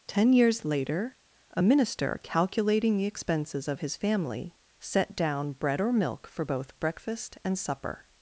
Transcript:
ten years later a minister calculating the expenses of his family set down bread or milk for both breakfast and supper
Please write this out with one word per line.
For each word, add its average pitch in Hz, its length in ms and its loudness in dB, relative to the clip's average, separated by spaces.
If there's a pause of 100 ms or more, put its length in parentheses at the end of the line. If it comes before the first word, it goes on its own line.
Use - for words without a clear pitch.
ten 226 260 4
years 233 320 4
later 151 520 -2 (380)
a 180 60 0
minister 226 600 2
calculating 214 760 0
the 196 80 0
expenses 151 600 -4
of 143 120 -4
his 143 160 -6
family 175 600 -2 (240)
set - 360 -2
down 147 380 -2
bread 147 280 -2
or 233 100 0
milk 151 360 0
for - 180 -6
both 135 340 -4
breakfast - 680 -6
and 190 140 -2
supper - 500 -8 (140)